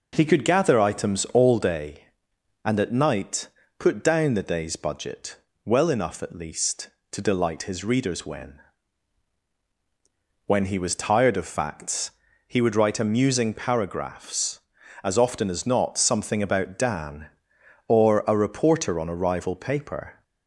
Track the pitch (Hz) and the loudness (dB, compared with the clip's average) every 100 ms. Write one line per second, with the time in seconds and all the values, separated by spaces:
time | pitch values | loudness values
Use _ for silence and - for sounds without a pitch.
0 | _ - 151 160 117 185 190 123 101 104 | _ 0 4 4 4 2 4 4 4 2
1 | 104 98 - 120 127 117 95 80 73 78 | -2 -2 2 4 4 4 0 -2 -8 -14
2 | _ _ _ _ _ _ 110 104 101 120 | _ _ _ _ _ _ 0 0 2 2
3 | 151 107 92 - - _ _ _ 180 104 | 2 0 -4 -10 -10 _ _ _ 0 2
4 | 165 160 151 107 - 85 80 - 78 73 | 0 2 2 0 0 -4 -4 -6 -6 -6
5 | - - - - _ _ - 120 170 123 | -10 -10 -14 -18 _ _ 0 2 2 0
6 | 82 - - 87 82 - - - - _ | -4 -6 -12 -12 -12 -6 -6 -6 -16 _
7 | _ - 101 95 85 80 - 92 98 127 | _ -4 -2 0 -2 -4 -8 -6 -2 -2
8 | 101 82 78 71 67 69 _ _ _ _ | -2 -6 -8 -12 -14 -20 _ _ _ _
9 | _ _ _ _ _ _ _ _ _ _ | _ _ _ _ _ _ _ _ _ _
10 | _ _ _ _ - 101 98 98 87 - | _ _ _ _ 0 0 2 -2 -4 -4
11 | - 107 127 95 85 - 76 - - - | 2 4 4 2 -4 -6 -6 -8 -8 -6
12 | - _ _ _ _ 127 117 107 107 107 | -8 _ _ _ _ 0 2 4 2 2
13 | 107 113 135 123 113 107 - 123 95 - | 0 2 2 2 -2 -4 -2 -2 -2 -6
14 | 69 - - - - - _ _ - - | -8 -12 -10 -6 -6 -8 _ _ -20 -6
15 | 98 101 123 - 101 87 123 123 80 - | -2 2 2 0 -4 -2 0 0 0 0
16 | - 110 - 107 98 98 92 95 127 92 | 0 0 -2 -2 0 0 -2 -2 -2 -2
17 | 76 73 76 _ _ _ _ _ - 113 | -8 -12 -16 _ _ _ _ _ 2 4
18 | 110 107 - 107 104 - 160 160 - 82 | 6 4 2 2 0 2 2 2 0 -4
19 | 82 85 92 90 92 87 - 143 - - | -4 -2 0 0 -4 -6 -4 -6 -6 -12
20 | - - _ _ | -12 -20 _ _